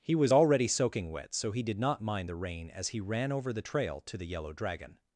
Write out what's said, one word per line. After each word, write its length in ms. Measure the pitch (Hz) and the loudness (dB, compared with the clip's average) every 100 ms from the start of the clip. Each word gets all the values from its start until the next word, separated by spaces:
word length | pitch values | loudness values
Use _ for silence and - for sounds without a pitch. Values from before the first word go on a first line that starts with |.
He 120 | - | 2
was 180 | 160 135 | 4 8
already 380 | 135 160 139 120 | 8 8 6 4
soaking 420 | - 123 110 85 | 2 0 0 -4
wet, 240 | 78 - | -8 -8
so 160 | - 113 | -6 -4
he 100 | 113 | -2
did 180 | 113 104 | -2 0
not 220 | 131 147 | 0 -2
mind 300 | 107 104 87 | -2 -4 -4
the 60 | |
rain 340 | 85 90 85 82 | -4 -6 -6 -8
as 200 | 82 92 | -8 -6
he 120 | 113 | -6
ran 300 | 95 110 135 | -4 -2 -2
over 200 | 139 131 | -4 -4
the 120 | 110 | -6
trail 360 | - 151 101 71 | -4 -2 -2 -6
to 160 | - 98 | -10 -10
the 100 | 87 | -6
Yellow 260 | 87 78 | -6 -6
Dragon. 460 | 76 104 82 65 - _ | -6 -6 -6 -10 -20 _